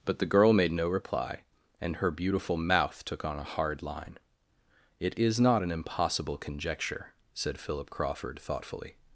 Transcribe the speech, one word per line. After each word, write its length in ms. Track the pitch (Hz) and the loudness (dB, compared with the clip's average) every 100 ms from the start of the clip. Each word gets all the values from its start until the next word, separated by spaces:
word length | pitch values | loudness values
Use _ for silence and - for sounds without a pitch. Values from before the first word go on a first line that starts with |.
But 140 | - 92 | -2 -2
the 60 | |
girl 280 | 87 101 110 | 4 6 8
made 180 | 107 87 | 8 4
no 160 | 82 85 | 2 0
reply, 540 | 95 - - - - _ _ _ _ | -2 -2 -4 -4 -8 _ _ _ _
and 180 | 85 80 | -6 -2
her 140 | 90 | -2
beautiful 460 | 80 90 95 - 82 | 0 0 0 0 -2
mouth 460 | 85 90 78 - | 4 4 2 -4
took 180 | - 78 | -8 -6
on 140 | 78 73 | -4 -6
a 60 | |
hard 380 | 73 - 78 73 | -6 -2 -2 -2
line. 360 | 73 73 - - _ _ _ _ _ _ _ _ | -6 -8 -10 -16 _ _ _ _ _ _ _ _
"It 180 | 90 - | -4 2
is 220 | 113 113 | 2 6
not 240 | 123 113 | 6 6
an 80 | 87 | 2
impossible 680 | 82 - - 82 - 80 71 | -4 -4 0 0 0 -4 -6
conjecture," 760 | - 73 80 76 - - - _ _ | -6 -6 -4 -4 -4 -6 -10 _ _
said 260 | - - - | -6 -6 -6
Philip 300 | - 73 69 | -6 -6 -6
Crawford 500 | - 71 73 64 67 | -4 -2 -2 -8 -10
thoughtfully. 560 | - 69 - - - - _ | -6 -6 -6 -10 -10 -16 _